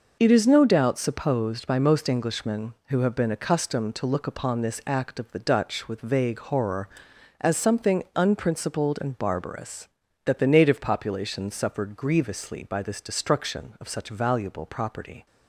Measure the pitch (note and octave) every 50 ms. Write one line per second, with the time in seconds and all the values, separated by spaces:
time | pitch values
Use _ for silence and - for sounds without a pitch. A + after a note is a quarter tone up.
0 | _ _ _ _ A3+ A3 A#3+ A#3 G#3 A#3+ C#4+ D4 D4 A3+ F#3+ D#3 C3 B2 - -
1 | - D3+ C#3 - - D#3 C3 A#2 A2 A2 A2+ B2 - - C3 C3 C3+ D3 D#3 D3
2 | - - B2+ B2 A2+ A#2 A2 - - A#2 G#2+ G#2 A2 A#2 A2+ _ _ _ C#3+ B2+
3 | B2+ B2+ A2 - A#2+ A2+ G#2+ - - - F3 E3 - - - A#2+ A2 G#2+ A2+ -
4 | - B2+ C3 C#3+ - - - - - C3 A#2+ A#2 A#2 A2+ A2+ - - - C#3 C3
5 | B2+ - - - A#2 _ - F#2+ - - C3 G#2+ F#2+ - - - - - A2+ -
6 | - A2+ C#3 C3+ B2+ A#2+ A2+ - - - D3 C3+ A#2 G2+ F#2 F#2+ G2 - - -
7 | - - _ - - _ _ _ - D#3+ D#3+ - - A3+ A#3 A3+ - G3+ F#3+ F3+
8 | - _ _ - F3+ G3 G#3 - - F3 D#3+ - - D#3+ - D#3 D3 D3 D3 -
9 | - C#3 B2+ _ A2 G2+ F#2 F2+ - - - - - - - - - _ _ _
10 | _ _ _ _ _ - C3 - C3+ C3 D3+ D#3 D#3+ C#3+ C3+ - - - G#2 -
11 | - G#2+ G2 F#2+ G2+ - - - F#2+ G2+ - - - G#2+ - - G#2 G2+ G#2 -
12 | - C#3 D#3+ E3 C#3 G#2+ F#2+ - - - - - - - F#2+ G2+ G2 - G2+ -
13 | _ - - - - - D3+ C#3+ - - - - - B2+ - _ A2 - - G#2+
14 | - - A2 G2+ A#2+ A#2+ B2+ A#2+ G2+ F#2+ - - D#2+ _ - - A#2 G#2+ - -
15 | - - - - _ _ _ _ _